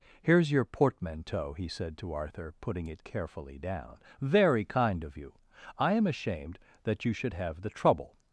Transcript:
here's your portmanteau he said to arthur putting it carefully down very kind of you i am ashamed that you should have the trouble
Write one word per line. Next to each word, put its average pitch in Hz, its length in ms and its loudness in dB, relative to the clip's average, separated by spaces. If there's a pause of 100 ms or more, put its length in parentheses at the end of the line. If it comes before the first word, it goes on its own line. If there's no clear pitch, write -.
(240)
here's 165 280 6
your 135 140 4
portmanteau 80 880 0
he 85 140 -6
said 82 320 -6
to 90 120 -6
arthur 76 480 -8
putting 87 280 -6
it 78 160 -10
carefully 73 560 -8
down 82 400 -8 (200)
very 139 460 4
kind 107 380 2
of 73 120 -10
you 73 220 -12 (400)
i 156 160 2
am 220 140 4
ashamed 85 500 -4 (280)
that 110 200 0
you 117 80 4
should - 220 -4
have 85 260 -4
the 104 100 -6
trouble - 460 2 (180)